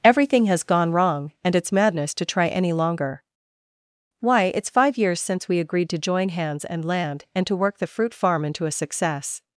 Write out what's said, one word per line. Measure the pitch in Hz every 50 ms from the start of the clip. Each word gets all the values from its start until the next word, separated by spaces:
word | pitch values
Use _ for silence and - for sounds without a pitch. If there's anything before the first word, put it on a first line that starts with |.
| -
Everything | 226 247 285 285 277 - 247 226
has | 196 185 165 -
gone | - 185 170 170 165
wrong, | 165 175 185 180 156 143 143 151 _ _ -
and | 180 180
it's | 180 175 -
madness | 202 190 208 214 170 156 147 151 -
to | - 175
try | - - 185 175
any | 165 - 185 180 175 165
longer. | 165 160 165 170 160 147 135 135 - _ _ _ _ _ _ _ _ _ _ _ _ _ _ _ _ _ _ _ _
Why, | - 240 254 226 185
it's | 185 - - - -
five | _ 247 262 285 254
years | 247 214 185 175 170
since | - - 185 185 -
we | - 180 175
agreed | 165 156 - 180 180 165
to | 175 160
join | - 185 180 185 190 190
hands | 165 175 165 151 147 147 -
and | - 175 165 160
land | 165 180 180 175 147 143 143 - _ _
and | 190 180
to | - 202
work | 180 196 202 -
the | _ 180
fruit | - - - 226 226 -
farm | - - 180 175 156 151
into | 147 151 - 165
a | 156
success." | 151 - 156 - - - 185 165 151 139 - - - - _ _ _ _